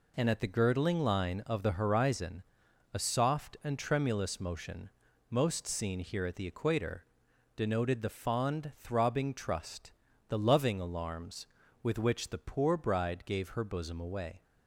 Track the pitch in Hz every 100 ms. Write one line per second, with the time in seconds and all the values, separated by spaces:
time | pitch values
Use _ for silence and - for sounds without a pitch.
0 | _ - 117 110 104 117 117 127 160 175
1 | 135 98 90 95 110 110 104 92 107 107
2 | 135 123 85 87 - _ _ _ _ -
3 | - - 120 147 - - 151 139 - 147
4 | 139 104 95 - 90 85 - 90 95 _
5 | _ _ _ 117 165 - - - 107 92
6 | 87 101 90 87 90 - 156 160 80 85
7 | _ _ _ _ _ - 110 110 120 123
8 | 107 - - 117 135 151 147 - - 117
9 | 117 123 139 127 - 82 - - - _
10 | _ _ _ 110 107 147 135 98 87 85
11 | 82 82 85 - - _ _ _ 120 110
12 | 113 113 - 113 - - 147 170 120 92
13 | 87 90 - 98 92 - 107 92 82 85
14 | 85 98 85 - _ _